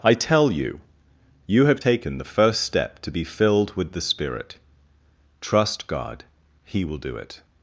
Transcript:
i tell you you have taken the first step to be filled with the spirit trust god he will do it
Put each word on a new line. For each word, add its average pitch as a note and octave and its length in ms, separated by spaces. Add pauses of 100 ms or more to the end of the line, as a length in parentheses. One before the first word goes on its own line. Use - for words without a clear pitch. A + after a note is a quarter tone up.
i A#2 120
tell D3+ 340
you C#2 300 (640)
you A#2+ 220
have D3 120
taken A#2 420
the - 120
first A#2+ 300
step - 400
to - 100
be E2 140
filled G#2 500
with F2 160
the F2+ 100
spirit - 560 (840)
trust - 480
god - 340 (420)
he F#2+ 200
will D2+ 140
do B1+ 180
it - 240 (220)